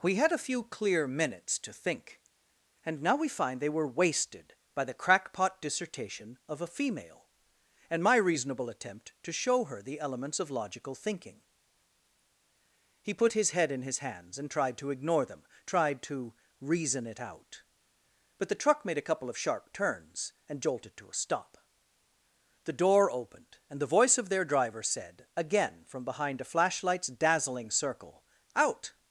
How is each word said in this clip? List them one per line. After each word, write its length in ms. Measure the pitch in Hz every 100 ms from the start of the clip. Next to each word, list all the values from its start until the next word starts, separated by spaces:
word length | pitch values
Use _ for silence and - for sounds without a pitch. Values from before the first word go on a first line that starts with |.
"We 140 | 180
had 160 | 190 311
a 60 | 339
few 260 | - 254
clear 440 | 220 - 208 175 139
minutes 520 | 139 151 95 - -
to 120 | -
think 500 | - 180 139 - - _ _ _ _ _ _
and 200 | 160 156
now 120 | 160
we 120 | 285 311
find 340 | - 135 127
they 160 | 143 156
were 100 | 147
wasted 680 | 123 180 - - 92 - - _
by 100 | -
the 120 | 127
crackpot 680 | - - 190 - - 190 -
dissertation 760 | 151 - 165 - 104 - 107 127 -
of 140 | 147
a 60 | 170
female 640 | - 285 160 85 - _ _ _ _ _ _ _
and 140 | 165
my 140 | 190
reasonable 540 | 240 185 156 131 131 120
attempt 440 | 104 120 101 - _
to 100 | -
show 340 | 165 254 254
her 180 | 165 110
the 160 | 104 147
elements 400 | 147 127 139 -
of 100 | 156
logical 460 | 127 104 - 147
thinking." 480 | 131 214 190 - 101 _ _ _ _ _ _ _ _ _ _ _ _ _ _ _ _
He 100 | -
put 200 | 202 226
his 180 | 220 202
head 200 | 175 156
in 120 | 131
his 160 | 135 127
hands 400 | 139 92 87 117
and 100 | 147
tried 280 | 156 131 120
to 100 | 139
ignore 360 | 131 151 165
them, 200 | 123 78 _ -
tried 360 | - 185 156 135
to 300 | - 139 117 _ _ _
reason 460 | 135 170 151 131
it 140 | 117 110
out. 440 | 117 80 _ - _ _ _ _ _ _ _ _
But 120 | 190
the 60 |
truck 300 | 196 294 294
made 120 | 196 147
a 100 | 151
couple 220 | 160 127
of 80 | 113
sharp 360 | 160 110 _
turns 600 | - 190 98 78 - - _ -
and 140 | 147
jolted 360 | 151 123 104 -
to 120 | 95
a 60 |
stop. 420 | - - 131 - - _ _ _ _ _ _ _ _ _ _
The 100 | -
door 380 | 131 185 202 196
opened 480 | 123 117 - _ - _
and 100 | 143
the 140 | 139
voice 240 | 175 254 247
of 120 | 190
their 160 | 190
driver 360 | 165 139 120 110
said, 460 | - 131 87 87 - -
again 460 | 156 104 165 85
from 180 | - 131
behind 380 | 127 131 143 131
a 100 | 127
flashlight's 580 | 165 180 - 185 180 -
dazzling 600 | 123 156 160 139 127 110
circle: 540 | - 143 120 82 - _ _ _
"Out. 380 | - 294 139 - _ _